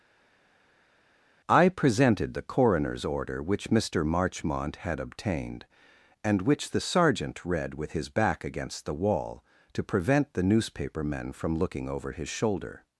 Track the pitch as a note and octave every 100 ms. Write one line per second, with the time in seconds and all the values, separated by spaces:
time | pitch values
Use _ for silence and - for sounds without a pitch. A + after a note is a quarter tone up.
0 | _ _ _ _ _ _ _ _ _ _
1 | _ _ _ _ - B2 F3+ F3+ D3 G#2+
2 | C3+ G2+ C#2 C2 - - B2 E2+ C#2 B1
3 | D#2+ C#2+ C2 C2 D2+ G2+ - A2+ - F#2
4 | D#2 E2+ F#2 - E2+ C#2 D2 - F#2 C#2+
5 | C2 - G#2+ D#2 A#1+ A#1+ - _ _ _
6 | _ _ G#2+ G2+ G2 D3 - G#2 - F#3
7 | E3+ G#2+ C#2+ - E2+ E2+ C#2 C#2 D2+ E2+
8 | C#2 G#2+ G#2+ D#2+ D2+ C#2 C2 - - D2+
9 | G2+ F2 A1+ A#1 _ _ _ - F#2 G#2+
10 | E2+ C#3+ C#3 - F#2+ A2 - - C#2 D#2
11 | D2+ C2+ B1+ C2+ E2 D#2+ F2 C#2 C2 C#2+
12 | C2+ C2 C#2+ - A2+ F#2+ A1 - _